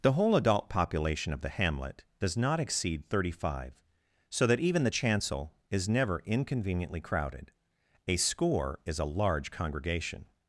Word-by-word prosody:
The 135 - +7
whole 205 +7 +5
adult 110 - +4
population 80 -5 0
of - - -6
the - - -4
hamlet 70 -5 -2
does 95 -4 -1
not 135 +7 +2
exceed 80 - -1
thirty 95 -1 0
five, 70 -7 -5 0.6
so 125 - +4
that 120 0 +5
even 175 -2 +3
the 115 - +4
chancel 100 - 0 0.2
is 100 +1 -1
never 110 -8 +2
inconveniently 100 - -2
crowded: - - -4 0.6
a 90 - +3
score 165 - +2
is - - -4
a - - -1
large 80 -2 0
congregation. 80 +2 -4
95 Hz, 155 wpm, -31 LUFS, 80-120 Hz, 0.6 s, The